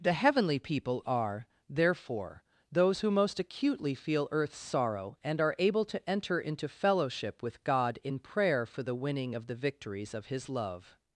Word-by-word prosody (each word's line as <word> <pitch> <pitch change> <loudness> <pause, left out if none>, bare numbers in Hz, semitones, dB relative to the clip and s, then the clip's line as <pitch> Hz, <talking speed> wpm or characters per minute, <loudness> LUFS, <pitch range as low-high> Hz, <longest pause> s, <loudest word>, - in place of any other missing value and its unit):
The 175 - +5
heavenly 240 - +5
people 130 -3 -2
are, 115 -3 -1 0.2
therefore, 140 - 0 0.3
those 185 +3 +5
who 215 -1 +3
most 200 -1 +3
acutely 185 - 0
feel 145 +2 0
earth's 150 0 0
sorrow 105 -6 -2
and 155 +1 -2
are 155 -1 +4
able 215 +4 +4
to 205 -3 -6
enter 190 -2 +1
into 155 -1 -4
fellowship 145 - 0
with 115 -1 -7
God 125 -5 +2
in 135 0 -3
prayer 155 - +2
for 125 - -8
the 125 -1 -3
winning 130 -2 -3
of 115 -1 -7
the 125 - -6
victories 115 -6 -5
of 105 -2 -7
His 130 +3 -6
love. 105 -9 -6
140 Hz, 170 wpm, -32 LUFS, 120-175 Hz, 0.3 s, The